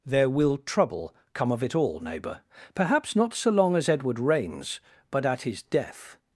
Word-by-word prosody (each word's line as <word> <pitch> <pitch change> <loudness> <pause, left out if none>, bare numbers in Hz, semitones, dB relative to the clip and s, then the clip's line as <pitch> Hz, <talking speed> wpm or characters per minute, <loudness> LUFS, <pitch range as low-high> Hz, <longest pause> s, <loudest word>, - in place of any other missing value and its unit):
"There 135 0 +3
will 140 +1 +2
trouble 140 - -1 0.2
come 125 -2 0
of 120 +1 -2
it 130 +4 -2
all, 160 - +1
neighbour. - - -9 0.3
Perhaps 295 -3 +1
not 230 +2 +3
so 230 - +2
long 190 -4 +4
as 165 -1 +1
Edward 135 -7 +1
reigns, 150 +2 -1 0.3
but 135 0 -1
at 130 -1 0
his 115 -6 -6
death. - - -4
140 Hz, 180 wpm, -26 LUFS, 130-170 Hz, 0.3 s, long